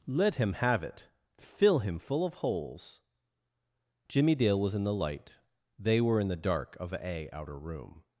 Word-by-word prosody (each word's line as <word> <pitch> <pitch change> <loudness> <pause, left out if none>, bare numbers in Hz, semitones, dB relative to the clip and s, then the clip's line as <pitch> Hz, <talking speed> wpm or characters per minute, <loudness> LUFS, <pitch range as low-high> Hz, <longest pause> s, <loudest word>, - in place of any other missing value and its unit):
Let 185 +10 +2
him 110 -7 0
have 125 -5 +2
it! - - -12 0.3
Fill 200 -6 +4
him 95 -7 -4
full 145 - -1
of 175 - -5
holes!" - - -5 1.1
Jimmie 155 +3 +4
Dale 105 -8 +3
was 100 +1 -1
in 100 - -1
the 105 0 0
light 75 -7 -5 0.4
they 110 +2 +3
were 115 -2 +3
in 100 - 0
the 90 - -2
dark 80 - -3
of 90 0 -8
a 90 -4 -6
outer 75 -1 -10
room. 80 +2 -12
105 Hz, 175 wpm, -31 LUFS, 85-130 Hz, 1.1 s, Fill